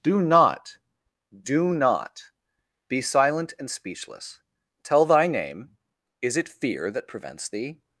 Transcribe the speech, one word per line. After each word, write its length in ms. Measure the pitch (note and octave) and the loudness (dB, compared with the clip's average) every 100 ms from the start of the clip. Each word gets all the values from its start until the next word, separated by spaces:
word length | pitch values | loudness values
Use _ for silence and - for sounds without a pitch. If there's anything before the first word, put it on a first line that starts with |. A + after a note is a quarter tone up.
Do 160 | - G3 | 2 0
not, 600 | E3 E3 C3+ - - - _ _ _ _ _ G2 | 4 6 6 2 -14 -20 _ _ _ _ _ -16
do 320 | G2 D3 F3+ | -2 0 0
not, 480 | E3+ C3 F2+ - - - _ _ _ _ _ _ | 2 2 2 -4 -18 -20 _ _ _ _ _ _
be 140 | C3 | -6
silent 520 | A#2+ C#3+ C#3 D#3 E3 - | 0 2 2 0 -8 -10
and 100 | C3+ | -12
speechless; 680 | - F#2+ E2+ - - - - _ _ _ _ | -10 -12 -12 -14 -16 -18 -20 _ _ _ _
tell 240 | - D3 | 0 2
thy 220 | D#3 D3+ F3 | 6 4 4
name; 500 | B2+ D2 D#2 C3 _ _ _ _ _ | -2 -6 -10 -18 _ _ _ _ _
is 140 | B2 C3+ | -4 -4
it 120 | D#3+ | -6
fear 400 | _ C3+ C#2 F2+ | _ -4 -4 -4
that 180 | A2 - | -6 -8
prevents 400 | G#2+ C#2 - - | -14 -12 -12 -10
thee?" 340 | G#2 C3 D#3+ _ _ | -8 -8 -12 _ _